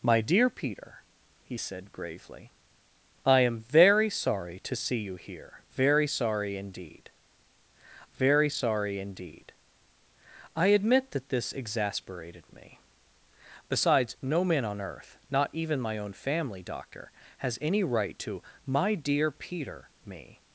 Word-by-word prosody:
"My 115 -1 +5
dear 190 - +4
Peter," 130 - -9 0.4
he 120 - -8
said 95 -2 -7
gravely, 85 0 -12 0.7
"I 130 -1 +8
am 115 -2 0
VERY 200 - +8
sorry 90 - -2
to - - -6
see 120 0 -1
you 95 -3 -7
here 90 - -14
very 145 +3 +4
sorry 105 -6 -1
indeed 95 -4 -12 1.1
very 145 +3 +4
sorry 105 -7 -1
indeed." 95 -4 -11 1.0
I 165 +4 +3
admit 225 +6 +4
that 135 0 -6
this 125 -3 -2
exasperated 105 -8 -5
me. - - -21 0.9
Besides, 125 -4 +3
no 155 +7 +1
man 165 -9 +1
on 105 -1 -5
earth, 95 - -11
not 140 +1 +1
even 160 -3 -2
my 110 -3 -3
own 105 -1 -7
family 135 - -4
doctor, - - -11 0.3
has 120 -2 -3
any 195 +7 +1
right 115 - -1
to - - -7 0.2
"My 140 +11 +1
dear 145 -2 +1
Peter" 160 -2 -9
me! - - -16
125 Hz, 130 wpm, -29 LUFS, 105-150 Hz, 1.1 s, I